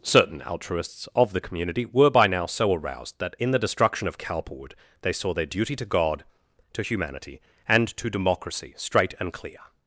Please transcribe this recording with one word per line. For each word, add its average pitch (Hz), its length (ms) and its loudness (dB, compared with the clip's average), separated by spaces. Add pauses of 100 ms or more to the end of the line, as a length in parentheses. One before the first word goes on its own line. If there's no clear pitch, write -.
Certain 82 380 4
altruists - 720 -6
of 120 180 6
the 92 80 0
community 87 460 -4
were 135 240 6
by 120 160 6
now 92 200 0
so 104 280 0
aroused 67 440 -6
that - 200 -6
in 123 140 0
the 131 60 2
destruction 107 500 0
of 82 100 -6
Cowperwood 71 560 -8 (280)
they 92 100 0
saw 90 220 -2
their 80 120 0
duty 110 300 -4
to 120 100 -8
God, 82 380 0 (480)
to 113 100 -6
humanity, 76 600 -6 (280)
and 113 280 4
to - 120 -6
democracy 92 680 -2
straight - 420 0
and 92 140 -6
clear. - 260 -14 (280)